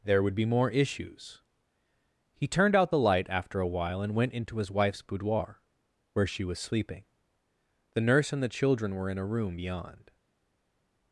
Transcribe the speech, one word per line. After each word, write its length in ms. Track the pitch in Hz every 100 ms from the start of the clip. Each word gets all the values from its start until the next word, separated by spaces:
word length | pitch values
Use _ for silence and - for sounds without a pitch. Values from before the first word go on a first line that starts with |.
There 200 | 104 98
would 120 | 101
be 100 | 98
more 260 | 113 120 123
issues. 720 | 123 139 - - - - - _ _ _ _ _ _ _ _ _
He 140 | _ 143
turned 280 | 160 202
out 160 | 202 180
the 100 | 156
light 300 | 107 92 95
after 300 | 92 - 98
a 80 | 90
while 340 | 87 87 92
and 140 | 104
went 180 | 107 127
into 260 | 120 113 113
his 120 | 95
wife's 320 | 98 101 -
boudoir, 580 | - 98 101 110 90 - _ _ _ _ _
where 140 | - 98
she 180 | -
was 140 | 92 87
sleeping. 460 | - 113 101 95 - _ _ _ _ _ _ _ _
The 60 | 120
nurse 300 | 113 135 143
and 120 | 143
the 60 | 127
children 460 | - 135 123 107
were 140 | 95 95
in 100 | 95
a 60 |
room 340 | 98 117 104
beyond. 560 | 85 90 90 - - - _ _ _ _ _ _ _ _ _ _